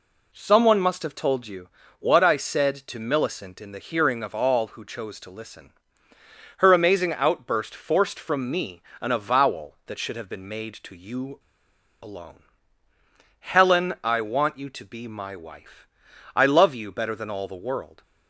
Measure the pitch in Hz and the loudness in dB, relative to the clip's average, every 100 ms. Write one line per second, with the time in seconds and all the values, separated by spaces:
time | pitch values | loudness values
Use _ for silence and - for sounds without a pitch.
0 | _ _ _ - - 214 233 208 185 180 | _ _ _ -20 4 6 8 4 2 -2
1 | 151 - 143 131 113 95 90 _ - _ | -8 -2 0 0 -4 -12 -14 _ -20 _
2 | 120 160 180 147 - 151 143 139 - 117 | 4 6 6 2 -2 0 0 -2 -12 -8
3 | 113 151 131 - 95 92 104 98 - 160 | -2 0 0 -4 -14 -14 -14 -14 -6 0
4 | 147 117 107 107 127 127 110 - 101 - | 0 0 -6 -2 2 2 0 -8 -14 -10
5 | 110 98 92 95 113 - 69 _ _ _ | -10 -12 -16 -16 -16 -18 -20 _ _ _
6 | _ _ - - - - 190 180 170 190 | _ _ -20 -20 -20 4 6 8 6 2
7 | 180 143 143 175 127 113 - - - 165 | 0 0 0 0 -2 -4 -4 -14 0 2
8 | 190 - - 143 123 135 113 87 _ - | 2 -4 -4 -4 -2 -4 -6 -10 _ -8
9 | 120 120 104 127 139 85 73 _ - 110 | -2 -2 2 4 4 2 -10 _ -14 -8
10 | - 117 101 101 95 107 110 104 - 90 | -6 -8 -8 -10 -8 -8 -10 -12 -18 -18
11 | 95 127 135 139 _ _ _ _ _ _ | -10 -8 -8 -12 _ _ _ _ _ _
12 | 107 95 80 - _ _ _ _ _ _ | -14 -12 -14 -18 _ _ _ _ _ _
13 | _ _ _ _ - 185 185 175 180 - | _ _ _ _ 0 4 6 4 2 -4
14 | 110 117 107 127 147 143 139 - 101 113 | -2 -2 -2 -2 -2 -4 -12 -12 -14 -12
15 | 117 107 98 98 80 73 - - _ _ | -10 -10 -10 -10 -14 -18 -20 -20 _ _
16 | _ - - - 135 147 185 127 104 95 | _ -20 -6 2 6 6 6 2 -10 -6
17 | 110 107 107 98 95 95 107 131 78 80 | -6 -6 -6 -6 -6 -6 -6 -6 -8 -20
18 | _ _ | _ _